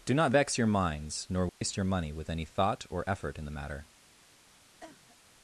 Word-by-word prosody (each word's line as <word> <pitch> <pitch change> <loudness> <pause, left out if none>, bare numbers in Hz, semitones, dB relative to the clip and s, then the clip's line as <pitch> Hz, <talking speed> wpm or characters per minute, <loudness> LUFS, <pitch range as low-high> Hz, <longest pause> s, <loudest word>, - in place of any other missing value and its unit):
Do 125 - +2
not 165 +3 +5
vex 145 0 +5
your 115 -3 +4
minds, 80 -7 0
nor 90 -1 +1
waste 105 +6 -3
your 100 - 0
money 90 -5 -1
with 80 0 -10
any 80 -1 -3
thought 75 - 0
or - - -4
effort - - -3
in 80 - -9
the 75 - -9
matter. 75 0 -9
85 Hz, 190 wpm, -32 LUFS, 75-105 Hz, -, not